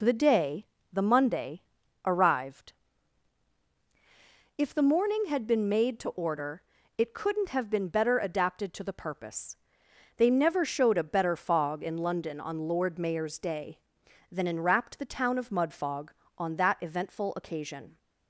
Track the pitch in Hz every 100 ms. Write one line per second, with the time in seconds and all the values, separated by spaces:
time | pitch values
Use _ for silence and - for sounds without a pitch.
0 | 220 226 294 220 143 156 - _ _ 185
1 | 202 247 262 165 123 165 _ _ _ _
2 | - 180 180 135 135 135 - _ _ _
3 | _ _ _ _ _ _ _ _ _ _
4 | _ - - _ _ - 285 - 277 320
5 | 415 427 392 285 220 226 202 208 247 233
6 | - - 170 151 147 165 _ _ _ -
7 | 233 - 403 415 392 269 214 208 185 214
8 | 226 247 190 190 180 - 196 - 196 -
9 | 160 147 110 - - - _ _ _ _
10 | _ _ 240 254 302 349 320 - 240 202
11 | 156 196 180 165 - 170 143 151 160 165
12 | 170 175 160 147 160 160 156 170 180 170
13 | 165 165 156 - 175 156 147 - _ _
14 | _ - _ 175 180 165 170 208 - -
15 | 277 - 247 254 240 190 165 - 143 143
16 | 151 _ _ - 165 160 185 208 170 170
17 | 185 - 202 - - 160 147 139 90 _
18 | _ _